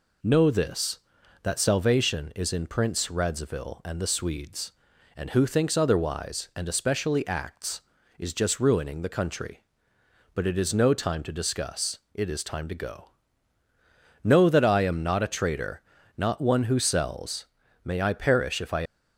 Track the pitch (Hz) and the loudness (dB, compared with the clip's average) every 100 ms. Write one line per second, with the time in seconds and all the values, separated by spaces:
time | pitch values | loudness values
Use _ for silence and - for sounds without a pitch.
0 | _ _ 107 151 160 107 82 - - - | _ _ 2 6 6 4 -2 -4 -6 -6
1 | _ _ _ _ - - - 98 104 123 | _ _ _ _ -6 0 2 4 4 4
2 | - 80 73 - 87 90 82 - 113 - | 2 -2 -8 -4 -4 -2 -2 0 0 0
3 | - 85 87 76 76 71 - - 85 82 | -4 0 0 -2 -6 -8 -8 -10 -8 -4
4 | 95 - 87 76 - - - _ _ _ | -2 -2 -2 -4 -8 -10 -12 _ _ _
5 | _ - - 123 135 156 160 160 151 95 | _ -12 0 2 4 2 0 0 4 4
6 | 80 71 - - - - 87 - 127 135 | 2 -4 -8 -10 -10 -8 -4 -2 -2 -2
7 | 156 147 - 92 - _ - - _ _ | 0 -2 -2 -6 -6 _ -10 -10 _ _
8 | _ _ 87 - 107 - 135 101 71 76 | _ _ -8 -2 -2 2 4 4 0 -6
9 | 90 - 90 - - - _ _ _ _ | -6 -2 -4 -4 -12 -12 _ _ _ _
10 | _ _ _ - 92 92 90 107 123 143 | _ _ _ -2 0 0 0 4 4 4
11 | 90 80 76 82 82 - 78 - - - | 0 -4 -4 -6 -4 -4 -8 -6 -6 -8
12 | _ - 98 76 - 78 80 76 62 - | _ -6 -4 -4 -6 -8 -6 -8 -8 -10
13 | - _ _ _ _ _ _ _ _ _ | -20 _ _ _ _ _ _ _ _ _
14 | _ _ 101 156 175 151 120 101 95 82 | _ _ 4 6 8 6 6 4 4 0
15 | 82 95 107 - 87 73 50 - _ _ | 0 0 -2 -2 -2 -2 -6 -10 _ _
16 | _ - 101 - 127 127 120 127 - 90 | _ -4 -2 0 2 2 2 0 2 0
17 | 65 - - - - _ _ _ - 90 | -2 -6 -10 -10 -12 _ _ _ -6 0
18 | 101 101 - 127 65 - 85 82 82 _ | 0 0 2 2 2 -6 -4 -4 -4 _
19 | _ | _